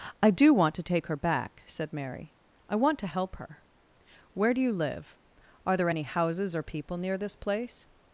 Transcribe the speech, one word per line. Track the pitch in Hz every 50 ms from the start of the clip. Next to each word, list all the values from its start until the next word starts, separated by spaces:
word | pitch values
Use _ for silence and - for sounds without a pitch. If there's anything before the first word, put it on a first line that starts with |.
| - - - _ -
I | 220
do | 185 - 277 311 294
want | 208 165 156 -
to | - 165
take | - 180 170 -
her | - 160
back," | 139 - 170 156 131 113 - _ - -
said | - - - 160 151 -
Mary," | 147 139 131 123 - - 156 _ _ _ _ _ _ _
I | - 208
want | 214 247 294 311 -
to | 208
help | 175 - 185 190 190 -
her. | - 147 - 151 - _ _ _ _ _ _ _ _ _ - - - - _ _
Where | 185 208 233 247
do | 254
you | 262 247 220
live? | 175 156 135 - - 156 - - _ _ _ _ - - - - _ _
Are | 185 190
there | 180 180
any | 170 165 160 147
houses | 123 - 175 170 165 165 180 202 190 165
or | 160
people | 151 - - 151 147 - 175
near | 175 180 190 190
this | 185 202 202 -
place | - - 208 202 214 247 240 - - - _ _ _ _ _